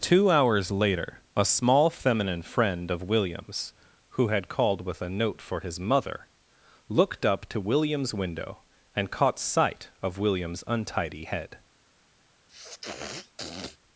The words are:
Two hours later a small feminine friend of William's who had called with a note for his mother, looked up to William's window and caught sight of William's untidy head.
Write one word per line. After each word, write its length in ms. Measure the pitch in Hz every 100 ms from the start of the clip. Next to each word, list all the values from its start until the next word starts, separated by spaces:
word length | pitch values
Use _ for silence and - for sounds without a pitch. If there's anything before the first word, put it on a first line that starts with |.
Two 300 | - 180 202
hours 400 | 156 127 104 92
later 480 | 98 104 90 - - _ -
a 80 |
small 460 | 98 - 123 135 160
feminine 500 | - 131 113 98 87
friend 480 | - - 110 87 87
of 140 | 87
William's 680 | 90 110 92 85 - - - _ _ _ _
who 140 | - 113
had 200 | 104 92
called 340 | - 117 95
with 160 | 92 90
a 100 | 90
note 300 | 95 110 90
for 200 | - 87
his 200 | 92 85
mother, 480 | 95 135 - - - _ _ _ _ _ _
looked 340 | 113 190 -
up 220 | 117 98
to 160 | - 110
William's 520 | 95 139 156 147 131
window 480 | 104 92 82 - - _ _ _
and 160 | - 101
caught 260 | - 135 -
sight 540 | - - 127 - - _
of 160 | 95 90
William's 460 | 104 92 85 87
untidy 600 | - 117 104 - 82 78
head. 360 | 78 87 78 - _ _ _ _ _ _ _ _ _ - - - - 62 73 139 - - 80 87 - - _